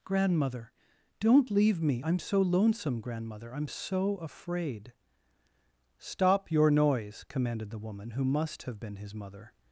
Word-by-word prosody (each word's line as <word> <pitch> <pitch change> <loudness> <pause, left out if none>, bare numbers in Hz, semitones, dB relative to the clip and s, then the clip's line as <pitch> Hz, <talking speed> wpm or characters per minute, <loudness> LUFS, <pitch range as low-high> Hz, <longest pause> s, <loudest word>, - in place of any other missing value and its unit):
Grandmother! 150 -12 0 0.5
Don't 245 +4 +6
leave 205 -3 +3
me! 135 -6 0
I'm 165 +4 +1
so 195 +2 0
lonesome, 185 - +2
grandmother! 115 0 -8
I'm 145 +3 -4
so 190 +6 -2
afraid!" 160 - -6 1.1
"Stop 190 0 +1
your 155 -1 +6
noise," 140 -8 +1
commanded 120 -5 -3
the 110 - -8
woman 105 0 -10
who 135 +4 -3
must 150 +4 -1
have 120 -4 -8
been 105 -2 -9
his 100 +1 -11
mother. 100 +1 -12
140 Hz, 140 wpm, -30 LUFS, 115-180 Hz, 1.1 s, Don't